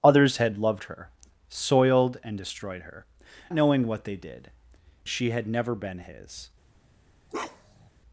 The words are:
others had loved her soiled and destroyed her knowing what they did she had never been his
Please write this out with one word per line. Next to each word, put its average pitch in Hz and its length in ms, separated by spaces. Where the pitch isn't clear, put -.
others 143 340
had 110 200
loved 107 280
her - 240
soiled 127 760
and 107 140
destroyed 92 460
her - 220
knowing 147 340
what 110 200
they 101 100
did 71 360
she 120 220
had 113 180
never 120 260
been 95 240
his 71 520